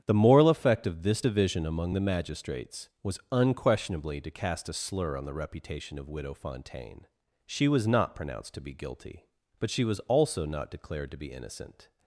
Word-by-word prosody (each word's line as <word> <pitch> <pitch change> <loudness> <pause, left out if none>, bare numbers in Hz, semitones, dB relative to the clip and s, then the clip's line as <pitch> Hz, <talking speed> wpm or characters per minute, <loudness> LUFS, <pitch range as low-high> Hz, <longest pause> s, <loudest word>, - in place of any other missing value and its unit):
The 110 - +4
moral 130 +9 +10
effect 115 -8 +3
of 85 -3 -6
this 105 +3 +1
division 100 - +1
among 85 +3 -3
the 95 - 0
magistrates 85 -9 -5
was 100 -2 -5
unquestionably 100 - +1
to - - -10
cast - - -5
a - - -8
slur 85 -8 -3
on 70 - -9
the 70 - -9
reputation 75 -1 -9
of 70 +1 -11
Widow 75 -2 -9
Fontaine. 65 +1 -13 0.4
She 145 - +1
was 135 -7 +3
not 115 -4 +3
pronounced - - -10
to - - -10
be 70 0 -12
guilty 60 -1 -13 0.4
but 115 - -3
she 130 - +1
was 105 -4 -1
also 150 - +2
not 75 -2 -6
declared 70 -3 -9
to - - -13
be 70 -1 -11
innocent. 65 0 -14
90 Hz, 185 wpm, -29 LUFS, 75-110 Hz, 0.4 s, moral